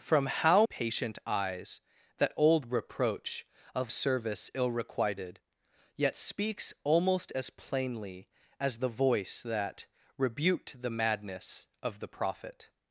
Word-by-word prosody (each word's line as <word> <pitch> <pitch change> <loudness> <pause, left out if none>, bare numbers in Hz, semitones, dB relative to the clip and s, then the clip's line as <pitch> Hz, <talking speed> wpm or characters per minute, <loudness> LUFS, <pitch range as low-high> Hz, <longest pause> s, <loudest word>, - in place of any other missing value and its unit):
From 140 +1 +2
how 170 +9 +5
patient 115 - -1
eyes 95 -2 -2 0.3
that - - +1
old 150 -5 +3
reproach, 120 -3 -2 0.3
of 130 -3 -1
service 115 -4 +2
ill 125 -1 0
requited, 100 -5 -4 0.6
yet - - 0
speaks 210 +1 +5
almost 175 +5 +2
as 130 0 +1
plainly 110 -8 -6 0.3
as 135 -4 +1
the 130 +1 -1
voice 120 -4 +2
that 110 -4 -4 0.3
"rebuked 135 +1 -1
the 125 - -3
madness 110 -4 -2 0.2
of - - -5
the - - -9
prophet!" - - -7
125 Hz, 120 wpm, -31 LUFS, 110-140 Hz, 0.6 s, how